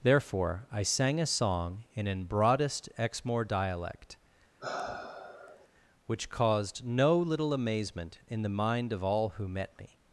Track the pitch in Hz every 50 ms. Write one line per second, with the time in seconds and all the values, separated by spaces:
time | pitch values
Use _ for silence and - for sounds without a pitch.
0 | - 127 135 143 - - - 95 90 85 87 95 120 - - 107 101 - - -
1 | 131 131 147 165 160 143 - - 120 101 90 87 85 85 90 107 113 _ _ 107
2 | 104 101 95 92 92 87 107 104 107 113 131 139 147 139 - - - - - -
3 | 113 113 - - - 123 120 117 113 101 107 95 95 95 90 87 85 85 - -
4 | - _ - _ _ _ _ _ - _ _ _ - - - - - - - -
5 | - - - - - - - - - - - - - _ _ _ _ _ _ _
6 | _ - 113 107 - - - - 120 110 107 104 104 95 - - 127 120 120 127
7 | 135 151 170 175 175 165 156 151 156 151 143 131 120 113 110 110 107 92 - 87
8 | 85 82 - - - - 117 110 107 101 101 101 107 110 117 120 120 117 110 92
9 | 92 95 101 107 110 104 - 101 101 92 92 95 95 - _ - 98 - _ _
10 | _ _